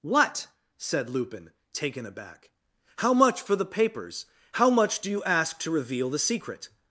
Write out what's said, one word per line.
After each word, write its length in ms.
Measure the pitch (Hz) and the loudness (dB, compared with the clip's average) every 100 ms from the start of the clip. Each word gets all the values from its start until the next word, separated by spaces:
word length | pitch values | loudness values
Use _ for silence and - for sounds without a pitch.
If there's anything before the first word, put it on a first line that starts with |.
"What?" 460 | 147 277 - - - _ _ _ | 2 2 2 0 -12 _ _ _
said 320 | - 156 123 | -4 -2 -2
Lupin, 420 | 127 120 104 82 _ _ | -4 -4 -8 -16 _ _
taken 320 | - 151 127 | -6 -6 -6
aback. 440 | 110 98 98 - _ _ _ _ _ - | -12 -14 -16 -18 _ _ _ _ _ -2
"How 160 | 226 | 2
much 280 | 247 254 - | 6 6 4
for 140 | - | -2
the 100 | 196 | -2
papers? 600 | 185 - 220 123 87 - - _ _ | 0 0 0 -2 -12 -14 -16 _ _
How 160 | - 254 | 2 4
much 300 | 240 208 - | 6 4 0
do 120 | 196 | -4
you 120 | 202 | -4
ask 360 | 196 170 156 - | 0 0 0 -4
to 120 | 160 | -2
reveal 380 | 160 120 127 127 | -2 -2 -2 -2
the 100 | 143 | -2
secret?" 500 | - 233 - 95 - _ _ | -2 -2 -6 -12 -16 _ _